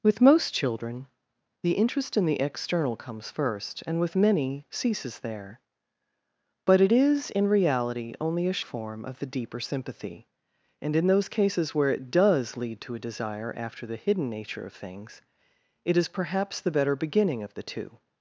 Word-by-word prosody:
With 215 0 +4
most 280 +6 +8
children, 120 0 -3 0.6
the 175 0 +2
interest 240 +6 0
in 200 - +4
the 155 -3 +1
external 140 0 -1
comes 110 -2 -10
first, 110 -9 -4
and 165 +1 -2
with 170 0 -1
many 145 -9 +2
ceases 205 - -3
there. 105 -1 -9 1.1
But 190 +1 +7
it 195 +2 +6
is 285 +4 +4
in 200 0 +1
reality 125 - +1
only 170 +3 -1
a 185 0 0
form 110 -2 -7
of 130 0 -10
the 140 - -5
deeper 120 -3 -6
sympathy; 130 +2 -7 0.6
and 150 +2 -2
in 165 +3 +3
those 190 +1 +4
cases 200 -7 +1
where 145 -3 +2
it 130 -1 -4
does 175 - +4
lead 115 -3 -6
to 120 -2 -7
a 115 - -10
desire 110 0 -6
after 115 +1 -8
the 115 0 -8
hidden 190 -10 +1
nature 110 -2 -7
of - - -14
things, 100 +4 -14 0.6
it 175 0 +2
is 175 -1 +4
perhaps 195 +1 -3
the 180 - -2
better 140 -1 +3
beginning 155 - +1
of 105 - -11
the - - -10
two. - - -9
145 Hz, 175 wpm, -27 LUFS, 120-190 Hz, 1.1 s, most